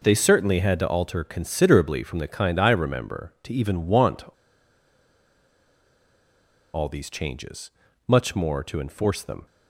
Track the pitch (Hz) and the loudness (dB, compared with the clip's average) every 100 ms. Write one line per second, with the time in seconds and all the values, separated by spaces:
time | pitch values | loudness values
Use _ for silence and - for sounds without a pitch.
0 | 107 104 - 202 98 90 98 87 - 87 | 4 4 4 4 4 2 2 0 0 -2
1 | 87 90 78 - 80 - 185 117 78 67 | -2 -6 -6 -8 -8 2 8 8 6 -4
2 | 57 87 73 - 95 87 107 107 73 65 | -6 -6 -6 -2 0 2 4 2 0 -6
3 | 53 - - _ - 131 104 90 82 113 | -8 -12 -14 _ -8 -4 -2 -2 2 2
4 | 113 - - _ _ _ _ _ _ _ | 2 0 -16 _ _ _ _ _ _ _
5 | _ _ _ _ _ _ _ _ _ _ | _ _ _ _ _ _ _ _ _ _
6 | _ _ _ _ _ _ _ 82 73 71 | _ _ _ _ _ _ _ -6 -6 -6
7 | 69 - 78 62 - - - _ _ _ | -12 -8 -8 -8 -14 -16 -20 _ _ _
8 | - 123 - 98 82 69 - 82 69 - | 2 2 2 -4 -2 -4 -6 -8 -8 -2
9 | 104 - - - - _ | -2 -2 -10 -14 -16 _